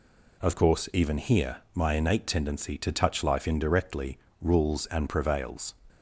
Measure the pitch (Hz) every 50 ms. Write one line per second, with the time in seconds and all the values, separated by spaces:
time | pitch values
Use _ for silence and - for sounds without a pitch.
0 | _ _ _ _ - - _ _ - 90 - - 90 82 80 - - - - 95
1 | 82 73 76 76 - - 123 95 71 62 - - _ _ _ 90 82 78 76 78
2 | 78 82 101 - - - - 87 73 71 73 73 - - 73 - - - 76 -
3 | - - - - - 76 67 67 - 80 80 76 78 76 85 92 - - - 71
4 | 69 67 67 - _ _ _ _ - 80 87 82 78 76 76 71 - - 82 80
5 | 73 67 - 82 67 76 73 71 62 60 62 - - - - _ - - - _